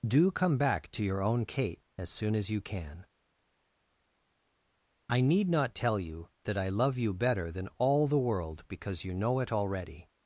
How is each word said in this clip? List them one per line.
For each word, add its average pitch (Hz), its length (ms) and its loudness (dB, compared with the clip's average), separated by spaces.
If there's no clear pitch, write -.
Do 143 260 4
come 175 260 2
back 120 360 0
to 107 120 -2
your 98 160 0
own 113 240 2
Kate - 380 -4
as 90 140 -6
soon 107 260 -2
as 101 140 -2
you 107 100 0
can. 87 460 -8
I 123 140 4
need 175 260 4
not 151 280 0
tell 110 240 0
you 82 300 -8
that 101 120 -2
I 95 120 0
love 123 280 2
you 113 160 0
better 98 380 0
than 92 160 -6
all 143 300 4
the 147 100 2
world 92 500 0
because 95 380 -6
you 92 80 -4
know 113 280 0
it 123 100 -4
already. 98 580 -4